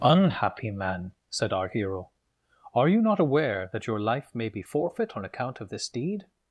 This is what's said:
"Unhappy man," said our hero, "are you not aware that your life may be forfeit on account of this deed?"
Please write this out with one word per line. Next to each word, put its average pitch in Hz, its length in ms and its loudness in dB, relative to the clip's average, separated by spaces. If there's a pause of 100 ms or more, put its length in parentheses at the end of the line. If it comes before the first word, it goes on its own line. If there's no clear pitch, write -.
"Unhappy 123 680 4
man," 92 400 -4 (180)
said 104 240 -2
our 95 140 -2
hero, 95 420 -4 (640)
"are 123 140 4
you 208 140 4
not 220 180 4
aware 131 520 2
that 110 140 -6
your 110 140 -2
life 117 340 -2
may 113 160 -4
be 98 140 -8
forfeit 175 560 -4
on 98 80 -8
account 123 340 -8
of 101 100 -12
this - 200 -8
deed?" 185 380 -6 (260)